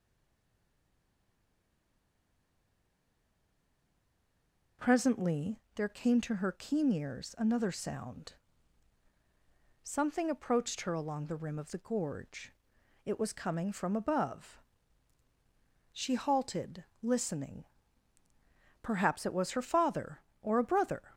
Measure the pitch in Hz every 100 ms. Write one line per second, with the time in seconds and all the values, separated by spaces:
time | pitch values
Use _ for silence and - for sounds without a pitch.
0 | _ _ _ _ _ _ _ _ _ _
1 | _ _ _ _ _ _ _ _ _ _
2 | _ _ _ _ _ _ _ _ _ _
3 | _ _ _ _ _ _ _ _ _ _
4 | _ _ _ _ _ _ _ _ - 247
5 | 262 233 180 151 165 220 _ - 208 -
6 | 240 240 - 208 190 - - 294 294 170
7 | 143 127 - - 220 233 214 - - 143
8 | 127 170 160 - _ _ _ _ _ _
9 | _ _ _ _ _ _ _ _ - -
10 | 302 349 330 285 - 240 240 - - 165
11 | 151 151 147 160 156 151 147 165 - 226
12 | 151 - - - - _ _ _ _ _
13 | - - 220 - 190 165 190 - 180 214
14 | 214 302 143 110 - - _ _ _ _
15 | _ _ _ _ _ _ _ _ _ -
16 | - 247 - 269 262 175 - 170 - _
17 | 226 247 - 156 139 - - _ _ _
18 | _ _ _ _ _ _ _ _ - 196
19 | 185 - 202 185 185 254 247 339 320 156
20 | - 151 _ _ 214 226 240 381 381 151
21 | -